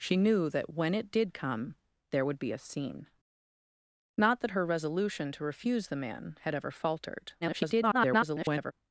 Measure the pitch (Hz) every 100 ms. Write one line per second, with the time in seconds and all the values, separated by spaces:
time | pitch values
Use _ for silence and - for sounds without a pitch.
0 | - 185 208 214 156 143 - 151 165 202
1 | 208 220 208 - 135 113 131 - _ _
2 | _ 143 135 143 127 107 - 147 139 71
3 | 160 _ _ _ _ _ _ _ _ _
4 | _ - 214 247 233 190 170 165 156 170
5 | 202 - 147 - 147 139 240 240 185 139
6 | 127 - 170 156 160 147 - - 160 160
7 | - - - - 170 - 156 226 220 247
8 | 240 226 160 151 160 147 131 - _